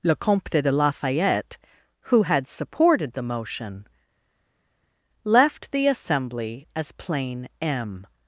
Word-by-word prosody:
le 165 -2 +3
Comte 190 -7 +1
de 140 - +2
Lafayette, 145 +4 0 0.5
who 235 -4 +5
had 140 -8 +1
supported 310 - +2
the 130 - -5
motion, 115 -4 -6 1.4
left 250 +8 +4
the 275 0 +1
Assembly 130 - -2
as 160 -1 -4
plain 130 -6 -5
M. 115 -11 -4
145 Hz, 110 wpm, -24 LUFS, 125-195 Hz, 1.4 s, who